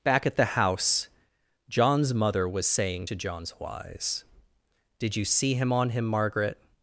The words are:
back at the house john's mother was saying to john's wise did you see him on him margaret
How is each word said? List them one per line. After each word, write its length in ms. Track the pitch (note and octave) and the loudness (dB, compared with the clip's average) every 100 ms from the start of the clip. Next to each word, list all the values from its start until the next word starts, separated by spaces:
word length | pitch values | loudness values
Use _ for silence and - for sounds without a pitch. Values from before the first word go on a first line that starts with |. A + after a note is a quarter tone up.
back 220 | C#3 C3+ | 4 2
at 100 | C#3+ | 2
the 100 | - | 2
house 640 | A#2 - G2 F#2 - - - _ _ _ _ _ - | 2 4 2 2 0 0 -4 _ _ _ _ _ -4
john's 440 | - A#2+ C#3+ C#3 | 2 4 4 2
mother 360 | A#2+ G#2+ G2 F2+ | 2 2 2 0
was 160 | F#2+ | -2
saying 420 | - - G2 F2+ | -2 0 -2 -4
to 100 | F2+ | -6
john's 440 | G2 F#2+ F2 E2+ - | -6 -6 -8 -12 -10
wise 640 | - - F2 - - - - - _ _ _ _ _ _ | -10 -10 -12 -8 -6 -8 -10 -20 _ _ _ _ _ _
did 200 | A2+ G#2+ | -4 -2
you 80 | |
see 300 | G2+ - C3+ | 0 0 0
him 180 | B2+ B2+ | 0 2
on 160 | B2 B2 | 2 0
him 160 | A#2+ | 0
margaret 520 | A2+ G#2+ G#2+ G#2+ G#2 - _ _ | 0 0 0 0 -2 -4 _ _